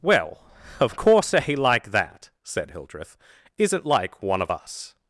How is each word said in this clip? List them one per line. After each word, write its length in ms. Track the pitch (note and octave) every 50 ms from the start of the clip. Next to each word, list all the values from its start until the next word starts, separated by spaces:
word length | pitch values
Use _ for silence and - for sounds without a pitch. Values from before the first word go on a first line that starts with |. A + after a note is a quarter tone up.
"Well, 400 | D#3 F3+ G3+ A2+ E2 D#2 - - - - - - - - - -
of 160 | C#3 A#2 -
course, 380 | - - A3 A3 G#3+ - - -
a 220 | D#3+ - - C#3+
like 340 | C#3 C3+ B2+ B2 A#2 - G2+
that," 380 | G2 G#2 F2 - - - - _ _ _
said 300 | _ - - - D#2 D2
Hildreth, 460 | D2+ D#2 C#2+ - - D2+ D#2+ - _ _ _ _ _ _ _ _ _
"isn't 280 | - G#3+ G3+ G3 F3 -
like 380 | D3+ C#3 G#2 F2+ F#2+ - _ -
one 180 | F#2+ F#2+ F#2
of 120 | F#2 -
us. 440 | F2 D#2+ - - - - - - _ _ _